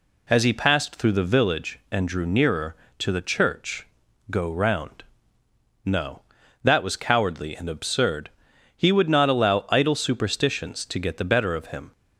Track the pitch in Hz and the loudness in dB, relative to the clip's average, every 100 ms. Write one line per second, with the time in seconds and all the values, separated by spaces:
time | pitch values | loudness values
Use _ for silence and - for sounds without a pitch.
0 | _ _ - 117 120 117 143 147 - - | _ _ 2 4 4 2 0 0 -2 -2
1 | 113 98 90 127 104 80 - - _ 101 | 0 0 2 2 2 -2 -8 -16 _ -4
2 | 90 90 85 104 143 85 80 - _ _ | -2 -4 -2 0 0 0 -6 -10 _ _
3 | - 90 - - 160 - - - - _ | -4 -4 -4 -2 -2 -2 -12 -12 -16 _
4 | _ _ - 98 85 82 107 92 67 - | _ _ -6 -4 -4 -2 0 -2 -6 -16
5 | - _ _ _ _ _ _ _ 98 95 | -20 _ _ _ _ _ _ _ -2 -2
6 | 71 - _ _ _ _ 120 143 92 - | -4 -12 _ _ _ _ 2 2 0 -8
7 | - 120 101 76 78 - 85 78 - - | 0 2 2 -4 -10 -8 -8 -8 -6 0
8 | 117 76 - _ _ _ _ _ 175 196 | 0 -2 -10 _ _ _ _ _ 2 4
9 | 160 147 143 127 107 98 - 120 143 143 | 4 4 4 4 4 4 2 2 2 0
10 | - 117 104 - 143 - 82 - - 95 | -2 -2 -2 0 -2 -2 -10 -10 -8 -4
11 | 90 - 90 117 101 82 - 69 69 _ | -4 -4 0 0 0 -4 -6 -14 -14 _
12 | _ | _